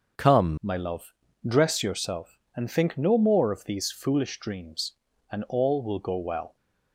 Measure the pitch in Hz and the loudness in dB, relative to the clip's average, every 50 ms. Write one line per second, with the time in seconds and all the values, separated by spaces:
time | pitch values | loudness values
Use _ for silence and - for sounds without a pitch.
0 | _ _ _ - - 139 139 117 95 82 80 78 - 101 92 92 90 87 85 85 | _ _ _ 2 6 6 8 8 6 4 0 -2 -4 -4 -4 -4 -4 -6 -6 -8
1 | - - _ _ _ _ _ _ - 120 110 139 160 151 - - - 101 90 - | -10 -18 _ _ _ _ _ _ -6 2 4 4 4 4 0 -2 -2 -4 -4 -4
2 | - - 92 82 82 _ _ _ _ _ _ 120 120 117 - 165 165 170 - 139 | -4 -6 -6 -8 -8 _ _ _ _ _ _ -8 -8 -2 0 0 0 0 0 -2
3 | 139 185 233 233 214 214 214 185 135 104 196 - - - 101 98 - - - - | 2 2 4 4 4 4 4 4 4 2 0 -4 -6 -6 -6 -4 -4 -6 -8 -4
4 | - 139 139 143 127 - - - - 110 101 92 85 80 80 - - - _ _ | -2 0 0 0 0 -2 -8 -10 -8 -8 -8 -8 -12 -12 -10 -8 -10 -10 _ _
5 | _ _ _ _ _ _ - 104 104 _ 127 123 127 135 143 143 123 107 101 95 | _ _ _ _ _ _ -8 -8 -6 _ -2 0 0 0 0 -2 -2 -4 -4 -4
6 | - 95 92 92 87 87 82 80 80 - _ _ _ _ _ _ _ _ | -4 -4 -4 -4 -4 -4 -6 -6 -6 -10 _ _ _ _ _ _ _ _